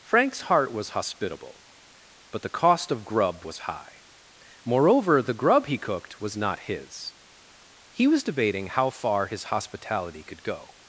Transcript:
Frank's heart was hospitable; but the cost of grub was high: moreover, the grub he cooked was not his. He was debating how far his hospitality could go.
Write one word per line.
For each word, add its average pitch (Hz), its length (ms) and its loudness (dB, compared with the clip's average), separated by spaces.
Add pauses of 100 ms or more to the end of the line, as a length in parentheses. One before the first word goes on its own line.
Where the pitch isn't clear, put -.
Frank's 262 400 2
heart 143 320 2
was 107 160 -4
hospitable; - 720 -6 (680)
but 110 100 -6
the - 80 -8
cost 170 420 2
of 113 140 -4
grub 92 400 2
was 80 160 -10
high: - 420 -10 (640)
moreover, 156 560 6
the 120 140 -2
grub 156 320 4
he 139 100 -2
cooked - 440 -8
was 104 160 -6
not 101 240 -2
his. - 540 -10 (760)
He 247 160 2
was 294 160 4
debating 104 440 0
how 131 240 0
far 101 380 -2
his - 180 -8
hospitality 92 800 -6
could - 220 -16
go. - 320 -8 (140)